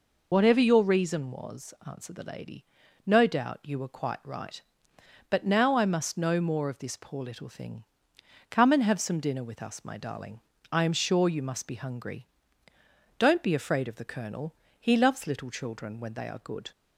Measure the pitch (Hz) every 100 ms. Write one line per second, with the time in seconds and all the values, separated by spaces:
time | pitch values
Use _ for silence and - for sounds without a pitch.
0 | _ _ _ 185 220 240 240 233 196 190
1 | 175 165 131 123 - 113 - - - -
2 | - - - - - - _ _ _ _
3 | - 214 233 147 123 - 151 139 131 -
4 | 127 - 143 127 98 - _ _ _ _
5 | _ - _ 190 196 208 254 262 202 165
6 | - - 165 170 170 156 143 131 131 -
7 | - 139 123 113 131 - 120 113 - _
8 | _ - _ - _ - 247 294 214 202
9 | - 165 147 131 117 113 107 - 113 107
10 | 113 110 101 113 _ _ _ 160 165 165
11 | - 180 180 156 131 123 - 120 131 120
12 | 107 107 - _ _ _ _ _ _ _
13 | _ _ 254 339 - 147 - 139 120 110
14 | 117 - 110 113 156 _ _ _ - 240
15 | 254 262 - 135 127 - 127 113 107 110
16 | 117 113 117 110 - 98 - _ _